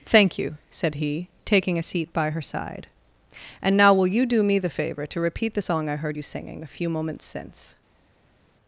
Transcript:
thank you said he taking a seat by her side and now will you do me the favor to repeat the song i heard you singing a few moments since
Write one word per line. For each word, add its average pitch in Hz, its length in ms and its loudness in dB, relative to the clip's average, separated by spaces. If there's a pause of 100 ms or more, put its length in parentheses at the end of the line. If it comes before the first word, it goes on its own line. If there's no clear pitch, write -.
thank 208 320 6
you 156 200 -4 (120)
said - 260 -2
he 147 320 -4 (180)
taking 185 320 2
a 165 60 -2
seat 165 320 -4
by 156 180 0
her 156 100 -4
side - 460 -6 (720)
and 196 160 2
now 202 160 8
will 190 140 6
you 220 180 2
do 233 180 2
me 202 160 4
the 180 100 -2
favor 147 380 -4
to - 140 -6
repeat 170 340 -2
the 202 60 0
song 160 300 -2
i 147 80 -2
heard 147 220 -4
you 147 60 -6
singing - 400 -10
a 151 60 -12
few 170 220 -4
moments 160 360 -4
since - 500 -12 (920)